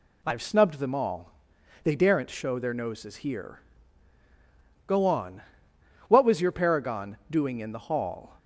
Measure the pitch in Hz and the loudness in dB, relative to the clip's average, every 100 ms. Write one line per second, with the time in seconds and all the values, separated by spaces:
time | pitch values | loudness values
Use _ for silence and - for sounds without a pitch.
0 | _ _ - 123 - 208 208 147 135 139 | _ _ -6 -6 0 4 4 2 -4 -4
1 | 113 87 - - _ _ _ - 165 143 | -4 -6 -12 -20 _ _ _ -4 -2 2
2 | 190 175 127 - 139 123 123 120 117 110 | 4 4 0 -6 -4 -2 -2 -4 -6 -8
3 | 104 - 147 113 - - - - _ _ | -14 -10 -8 -6 -10 -18 -20 -20 _ _
4 | _ _ _ _ _ _ _ _ - 190 | _ _ _ _ _ _ _ _ -2 0
5 | 190 143 90 92 - - _ _ _ _ | 2 0 -4 -14 -20 -20 _ _ _ _
6 | - 240 240 175 180 170 175 160 127 107 | 6 6 8 2 0 2 2 2 -2 -8
7 | 101 107 - 156 139 120 110 110 - 151 | -10 -14 -4 -2 -2 -4 -8 -10 -6 -4
8 | 95 92 - - | -4 -8 -16 -20